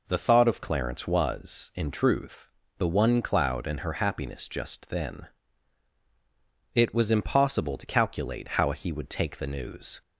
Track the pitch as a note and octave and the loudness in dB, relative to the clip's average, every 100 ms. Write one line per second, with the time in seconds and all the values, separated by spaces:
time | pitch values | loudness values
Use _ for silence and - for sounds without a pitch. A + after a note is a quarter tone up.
0 | _ F2+ - A#2+ A#2 - - D2 B1 B1 | _ -2 6 6 6 2 -2 0 0 -4
1 | - F2 C#2+ G1+ - - - - D#2 - | 0 0 0 -2 -2 -2 -2 -4 -4 2
2 | C3 G2 - - - _ _ _ F2 F2+ | 2 2 -4 -16 -20 _ _ _ 0 2
3 | A2+ A#2+ - F#2+ C2+ B1+ - C#2+ E2+ D#2 | 4 2 2 0 2 -2 -4 -4 -4 -2
4 | G2+ - B1+ - - - - - - F2+ | -2 -2 -8 -4 -4 -4 -2 -4 -2 -4
5 | D2+ - - _ _ _ _ _ _ _ | -4 -8 -18 _ _ _ _ _ _ _
6 | _ _ _ _ _ _ _ A#2+ A#2 A#2 | _ _ _ _ _ _ _ 2 2 2
7 | A#2 G#2+ - C3+ C#3 - D2 C2+ - B2 | 4 2 4 2 4 2 0 -6 0 0
8 | A2+ - B1+ A#1+ - - D2 C#2 F2+ D2 | 0 -2 -4 -6 -4 0 0 0 -4 -4
9 | C#2 - E2 - C#2 C#2 B1 - - - | -4 0 -2 -2 -6 -4 -6 -4 -4 -4
10 | _ | _